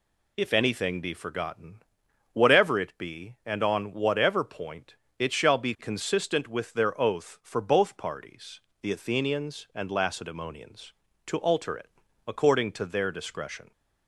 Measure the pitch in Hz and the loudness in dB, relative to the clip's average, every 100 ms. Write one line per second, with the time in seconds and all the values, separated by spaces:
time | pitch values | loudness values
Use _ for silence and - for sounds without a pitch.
0 | _ _ _ - 190 110 123 117 92 90 | _ _ _ -6 2 4 4 2 -2 -2
1 | 87 80 87 82 80 - 85 101 _ _ | -4 -6 -8 -6 -6 -8 -18 -20 _ _
2 | _ _ _ 113 120 151 185 110 90 _ | _ _ _ 4 8 8 6 0 -2 _
3 | 87 80 98 123 - 104 107 104 101 101 | -12 -10 -16 -16 -8 0 2 2 -2 0
4 | 107 104 147 202 127 - 80 80 - _ | 2 4 2 2 -6 -8 -10 -10 -18 _
5 | _ _ 127 - 156 135 123 110 - 104 | _ _ -2 2 4 4 0 -6 -6 -6
6 | - 196 - 156 113 117 113 113 107 - | -2 -2 0 -2 -2 -6 -4 0 0 2
7 | 120 87 - - - 120 101 156 196 - | 0 0 -8 -20 -6 -6 2 2 2 -4
8 | 90 71 - - - - _ _ 101 95 | -8 -8 -14 -18 -18 -18 _ _ -4 -4
9 | - 123 139 143 147 143 - 107 95 98 | -2 0 0 -2 -4 -12 -12 -8 -2 0
10 | 92 - 82 82 82 73 58 - - _ | 0 -2 -10 -8 -10 -10 -18 -20 -20 _
11 | _ _ - 160 170 165 - 71 - _ | _ _ -6 -2 0 0 -2 -8 -10 _
12 | _ _ - - 147 131 113 - 95 101 | _ _ -12 2 4 4 2 -2 -4 0
13 | 98 80 - - 73 - - _ _ _ | -2 -4 -10 -10 -10 -12 -16 _ _ _